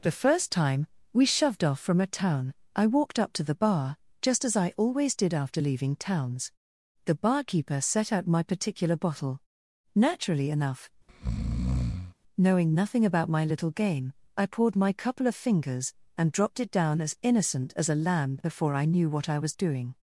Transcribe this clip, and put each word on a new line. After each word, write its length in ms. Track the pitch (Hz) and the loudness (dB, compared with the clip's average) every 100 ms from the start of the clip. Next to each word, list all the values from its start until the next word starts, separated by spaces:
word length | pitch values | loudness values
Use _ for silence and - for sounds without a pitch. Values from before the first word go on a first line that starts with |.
the 80 | 175 | -2
first 400 | - 262 349 - | 0 2 2 0
time 360 | 180 143 135 151 - - | 0 2 0 -4 -10 -2
we 140 | 233 269 | 2 2
shoved 360 | - 302 208 | 4 0 2
off 160 | 156 135 | 0 0
from 220 | - 180 | 2 2
a 60 | 190 | 2
town 440 | - 185 143 131 - - | -2 0 0 -2 -8 -6
I 120 | - 214 | 0 2
walked 320 | 277 294 - | 2 0 -2
up 140 | 208 | -2
to 100 | - | -2
the 160 | 156 147 | -4 0
bar 380 | 214 175 131 147 - - | 2 2 -2 -8 -16 -4
just 200 | 262 240 | 0 0
as 140 | 254 214 | 0 0
I 160 | 175 | 0
always 400 | - 226 254 285 | 0 -2 0 -2
did 180 | - 185 | 0 0
after 280 | 160 139 - | 0 -2 -2
leaving 380 | 143 127 135 147 | -2 0 -2 -2
towns; 560 | - 180 127 127 - _ _ _ _ _ - | -2 -2 -2 -6 -8 _ _ _ _ _ -2
the 100 | 156 | 0
barkeeper 640 | 214 277 269 175 - 143 | 2 0 0 -2 0 -4
set 320 | - 214 214 | 0 0 0
out 120 | 196 | -2
my 200 | 180 165 | 2 0
particular 500 | 165 175 - - 165 | 0 -4 -4 -2 -2
bottle 460 | 170 175 143 139 135 _ _ _ _ _ 202 | 0 -2 -2 -6 -6 _ _ _ _ _ 2
naturally 540 | 262 359 - 147 139 | 2 0 -2 0 0
enough, 380 | 147 143 131 - _ - - 62 55 - - 64 64 60 90 92 - _ - | 0 -2 -4 -14 _ -20 -8 -6 -4 -2 -2 0 0 -2 -4 -10 -18 _ 2
knowing 340 | 185 185 165 | 4 4 4
nothing 320 | 160 208 247 | 2 0 2
about 240 | 214 170 160 | 2 2 0
my 160 | 156 | 0
little 240 | 156 156 165 | 0 -2 -2
game; 460 | 156 208 143 131 - - | -2 -2 -2 -4 -10 -10
I 120 | - 196 | -4 -4
poured 280 | - 233 | 0 0
my 180 | 196 196 | 2 0
couple 340 | 196 233 - 254 | -2 -6 -2 -2
of 80 | |
fingers, 580 | - 254 190 139 127 131 - - - | -2 0 0 0 -4 -6 -12 -14 -2
and 160 | 165 | 0
dropped 260 | 170 202 - | 2 0 -2
it 120 | 233 | -2
down 320 | 190 160 156 | 0 0 0
as 140 | 156 - | -4 -2
innocent 540 | 247 240 - 135 127 - | 2 2 2 -2 -4 -2
as 140 | 156 | 0
a 40 | |
lamb 440 | 151 165 175 135 135 | 0 0 0 0 -2
before 300 | 165 - 156 | -6 -2 0
I 140 | 139 151 | 2 2
knew 240 | 175 165 | 2 2
what 180 | 151 143 | 0 -2
I 80 | 147 | -2
was 180 | 151 | -4
doing. 400 | - 180 135 123 - _ | -2 -2 -2 -6 -10 _